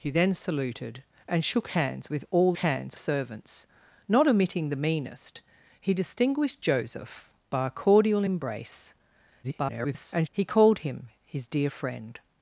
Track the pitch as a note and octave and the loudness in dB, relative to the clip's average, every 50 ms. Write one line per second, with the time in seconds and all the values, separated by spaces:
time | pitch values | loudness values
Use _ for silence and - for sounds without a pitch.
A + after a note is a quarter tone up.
0 | - D3 C3+ E3 F3+ G3 F#3 - - - D#3+ C#3 C3+ B2+ A#2+ - - A#2 A2+ B2 | -6 0 2 2 2 4 2 -2 -2 -4 -2 -2 -4 -4 -6 -8 -10 -10 -12 -14
1 | - _ _ _ _ - F3+ E3 D#3+ - - A#3+ - - - F3 C#3+ C3 B2+ C3 | -20 _ _ _ _ -2 0 0 0 2 0 0 -2 0 0 0 0 0 -2 -8
2 | - - D3+ C#3+ - _ - F3 F3+ F#3 F3 - - E3 C3+ C3 C3 B2+ - - | -8 -6 -6 -6 -4 _ 2 4 4 4 2 2 0 0 0 0 -4 -8 -10 -8
3 | - - D3 C#3+ C3+ A#2+ A2 G#2+ _ - - - - _ _ _ _ _ _ _ | -4 -2 -2 -2 -2 -6 -10 -14 _ -10 -10 -10 -12 _ _ _ _ _ _ _
4 | _ - G3+ B3+ D4+ D4+ A#3 G3+ F#3 F3 - F3 D#3 D3 C#3+ C3+ D3 D#3+ D#3+ D#3 | _ 2 4 4 6 6 4 4 2 2 0 -4 -2 -2 -2 0 0 0 0 0
5 | C3 A#2 B2+ - - - - - _ _ _ _ _ _ _ _ - G3 F#3+ F3 | -4 -6 -10 -12 -12 -12 -14 -16 _ _ _ _ _ _ _ _ -2 0 0 0
6 | F#3 - - - A#3+ C4+ C#4 D4 D4+ C4+ - _ - E3 C#3+ B2+ A#2 A2+ - - | -2 -4 0 0 0 2 2 0 0 -2 -2 _ 0 2 2 2 0 -4 -10 -12
7 | - - - - - _ _ _ _ _ - C3 C3 C3 _ - - G3+ G3+ G#3+ | -12 -12 -16 -20 -20 _ _ _ _ _ -2 -2 -2 -2 _ 0 4 6 6 8
8 | G#3 A3 G#3 G#3 G3+ G3 F#3+ E3+ D3 B2 G#2+ G#2+ A2+ - - - - - _ _ | 6 4 2 2 0 0 -2 -2 -4 -6 -6 -6 -10 -10 -10 -10 -10 -10 _ _
9 | _ _ _ _ _ _ _ _ - C3 - - C#3+ C3+ A2+ A#2 A#2+ D3 B2+ - | _ _ _ _ _ _ _ _ -8 -8 -2 -2 -2 -2 -2 -2 -4 -4 -4 -6
10 | - - - E3+ D#3+ - _ - G3 - - A3 G#3+ A3 A3 - - D3 A#2+ - | -10 -4 -2 -2 -2 0 _ -2 -2 2 6 8 8 8 6 4 -2 -8 -8 -8
11 | B2+ A#2 _ _ _ _ - C#3+ B2 _ - D3 C#3+ C#3 - - - B2+ B2 A#2+ | -12 -16 _ _ _ _ -8 -8 -6 _ 0 0 0 0 -2 -4 -8 -6 -6 -8
12 | A2 A2+ A2+ - _ _ _ _ | -12 -14 -16 -18 _ _ _ _